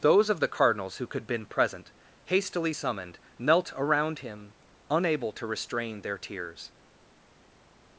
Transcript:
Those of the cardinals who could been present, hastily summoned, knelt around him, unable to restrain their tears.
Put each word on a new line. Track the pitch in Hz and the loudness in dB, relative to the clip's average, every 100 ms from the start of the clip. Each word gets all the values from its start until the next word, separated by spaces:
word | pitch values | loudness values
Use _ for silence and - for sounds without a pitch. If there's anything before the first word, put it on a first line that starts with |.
Those | 147 185 214 | 6 6 4
of | 175 | 0
the | 143 | 0
cardinals | - 131 107 95 - | 4 4 4 -4 -6
who | |
could | 123 123 113 | -6 -6 -4
been | 117 | -6
present, | 107 - 113 92 - - - - | -4 2 2 0 -16 -20 -20 -20
hastily | - 185 196 180 165 | 0 0 0 -2 -2
summoned, | 151 135 101 90 - - - | -2 -4 -4 -8 -14 -20 -4
knelt | 127 170 175 | 4 4 4
around | 135 143 147 156 151 | -4 2 2 2 -4
him, | 120 107 104 - - - _ | -10 -12 -16 -20 -20 -20 _
unable | 160 180 151 117 | 2 2 0 -2
to | - 110 | -4 -4
restrain | 110 - 120 117 107 | -4 -4 -4 -4 -6
their | 101 98 | -6 -6
tears. | - 98 87 82 - _ - _ - _ _ _ - _ _ - - | -6 -8 -8 -12 -20 _ -20 _ -20 _ _ _ -20 _ _ -20 -20